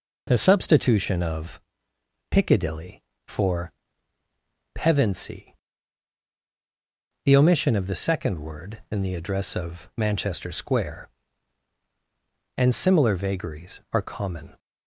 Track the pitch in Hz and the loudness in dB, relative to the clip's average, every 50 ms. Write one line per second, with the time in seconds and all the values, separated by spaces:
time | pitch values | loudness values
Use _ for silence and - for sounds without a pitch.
0 | _ _ _ _ _ - 123 - - - 202 190 - - 165 139 - 131 113 101 | _ _ _ _ _ 0 2 4 6 4 4 4 4 4 4 4 4 2 0 0
1 | - - 95 87 87 82 80 80 80 - - - _ _ _ _ _ _ _ _ | 0 -2 -2 -2 -2 -2 -4 -6 -8 -10 -14 -20 _ _ _ _ _ _ _ _
2 | _ _ _ _ _ _ - 196 190 - 139 98 82 73 - 80 82 - - _ | _ _ _ _ _ _ 0 0 4 4 2 2 2 -2 -6 -6 -10 -14 -18 _
3 | _ _ _ _ _ - - - 104 92 90 87 92 - _ _ _ _ _ _ | _ _ _ _ _ -10 -4 -2 0 0 0 -2 -4 -8 _ _ _ _ _ _
4 | _ _ _ _ _ _ _ _ _ _ _ _ _ _ _ - - 170 156 143 | _ _ _ _ _ _ _ _ _ _ _ _ _ _ _ -2 0 2 2 4
5 | 123 104 92 - - - 87 90 - _ _ _ _ _ _ _ _ _ _ _ | 2 2 0 -2 -4 -8 -8 -14 -16 _ _ _ _ _ _ _ _ _ _ _
6 | _ _ _ _ _ _ _ _ _ _ _ _ _ _ _ _ _ _ _ _ | _ _ _ _ _ _ _ _ _ _ _ _ _ _ _ _ _ _ _ _
7 | _ _ _ _ _ 139 135 139 147 170 180 - - 139 113 101 95 95 92 - | _ _ _ _ _ 4 6 6 6 6 4 2 2 0 0 0 0 0 0 0
8 | - - 165 147 - 120 95 78 76 78 78 73 90 98 107 - - _ 110 101 | 2 0 0 -2 -2 -4 -4 -4 -6 -10 -10 -10 -12 -12 -14 -14 -10 _ -4 -4
9 | 98 95 90 85 82 - 98 98 95 - - - 85 82 82 - - - _ - | -2 -2 -4 -4 -4 -4 -2 -2 -2 -2 -4 -4 -4 -6 -10 -12 -18 -12 _ -2
10 | 107 107 104 95 - 101 87 - - 90 87 - - - 135 120 92 76 78 - | -2 0 0 -2 -2 -4 -4 -4 -6 -4 -6 -6 -2 0 -2 -2 -2 -4 -8 -12
11 | - _ _ _ _ _ _ _ _ _ _ _ _ _ _ _ _ _ _ _ | -18 _ _ _ _ _ _ _ _ _ _ _ _ _ _ _ _ _ _ _
12 | _ _ _ _ _ _ _ _ _ _ _ - 127 127 123 - - 185 190 170 | _ _ _ _ _ _ _ _ _ _ _ 0 2 2 2 2 2 4 4 4
13 | 135 113 98 87 98 98 98 92 - 82 76 76 85 - - - _ _ - 110 | 4 2 0 0 -2 -4 -4 -4 -6 -8 -10 -10 -12 -12 -14 -14 _ _ -4 -4
14 | - - - - 104 95 85 73 76 - - _ _ _ _ _ _ | -4 -4 -8 -6 -6 -4 -6 -8 -12 -14 -20 _ _ _ _ _ _